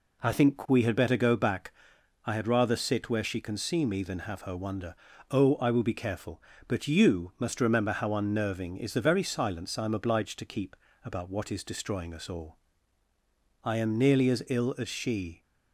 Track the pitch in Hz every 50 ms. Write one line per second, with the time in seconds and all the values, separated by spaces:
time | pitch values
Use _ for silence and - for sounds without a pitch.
0 | _ _ _ _ - 117 - - 151 139 139 - - - 135 127 113 113 110 117
1 | 127 113 123 110 123 120 120 - 127 110 95 90 _ - _ _ - - _ _
2 | _ _ _ _ _ 120 107 110 104 110 120 123 123 110 120 - - - 131 110
3 | - - 120 110 104 - - 113 - - 104 101 - - 180 170 151 117 98 95
4 | 95 90 95 87 - 110 101 - - 95 92 90 95 98 98 95 92 85 - _
5 | - - - - - _ - 131 139 135 147 - 127 120 117 123 110 117 107 -
6 | - 107 92 - - 87 80 - _ - - - - - 127 110 - 139 147 190
7 | 220 175 110 87 87 90 _ _ 123 117 - - 127 113 117 113 104 107 101 -
8 | 117 107 107 104 104 101 104 107 107 101 95 90 92 87 90 - - 104 - 127
9 | 101 151 170 196 175 - - - 131 107 90 82 90 - - - 110 110 110 104
10 | - 120 113 110 101 - - - - - - 110 95 - - _ _ _ _ _
11 | _ 113 - 92 90 92 92 104 101 - 107 92 - - 110 - - - 104 92
12 | 85 85 82 78 - - 90 82 80 76 - _ _ _ _ _ _ _ _ _
13 | _ _ _ _ _ _ _ _ _ _ _ _ - 117 110 113 113 110 110 113
14 | 131 139 139 131 127 127 127 113 - - 131 120 120 127 139 - 120 - - -
15 | - 131 117 101 92 85 82 _ _ _ _ _ _ _